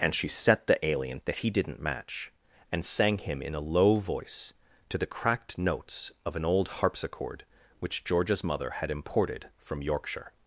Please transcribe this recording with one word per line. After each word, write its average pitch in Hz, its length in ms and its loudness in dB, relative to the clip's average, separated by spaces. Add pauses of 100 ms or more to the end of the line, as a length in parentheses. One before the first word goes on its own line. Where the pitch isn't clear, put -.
And 82 140 0
she - 120 -2
set - 380 4
the - 200 4
Alien 67 400 -2
that - 120 -4
he 117 120 -2
didn't 101 320 -2
match, - 500 -6 (400)
and 87 140 -2
sang 104 320 2
him 69 240 -6
in 73 140 -6
a 73 40 -2
low 90 360 6
voice - 580 -4 (340)
to - 120 -2
the - 80 0
cracked - 500 -2
notes - 540 -2 (140)
of 82 100 -4
an 80 100 -2
old 92 220 2
harpsichord - 760 -2 (360)
which - 240 -4
George's 90 400 2
mother 71 260 -2
had - 220 -4
imported - 560 -2 (140)
from 76 200 -6
Yorkshire. - 500 -4 (140)